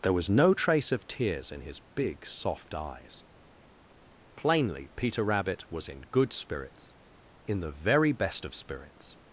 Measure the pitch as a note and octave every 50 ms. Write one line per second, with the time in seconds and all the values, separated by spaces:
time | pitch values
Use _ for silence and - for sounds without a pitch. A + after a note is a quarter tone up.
0 | - F#2+ F#2 F2+ E2+ F#2 G2+ A#2+ D3+ F#3 G3 - - - D#3+ D3+ C3 - C3+ A2+
1 | - - - - B2+ G2+ E2 C#2 C2 - D2 C#2+ C#2 D2 C#2+ - - - - -
2 | C#3 G2 D2 - - - - - - G2+ E2+ - - - - D#2 D#2 D2 C2 B1+
3 | A#1+ - - - - - - - - - - - - - - - - - - -
4 | - - - - - - - - - D3+ E3 D#3+ C#3 G2+ D#2 C2+ C#2 - - -
5 | B2 A#2+ - - G#2+ G#2 G#2+ G2+ F#2+ F#2 F#2 - - - E2 D#2+ - - C#2 C2+
6 | C2 - - C3 C3+ A#2+ - - - - D#2+ C#2+ C2+ C2+ - - - - - -
7 | - - - - - - - - - - G#2 F#2+ E2+ D#2 C#2+ D2 D#2 G#2 C3 D3+
8 | D#3 D3+ C3+ - G2+ F#2 - - - D2+ - - - - C#2+ C2+ C#2 - - -
9 | - - - - - -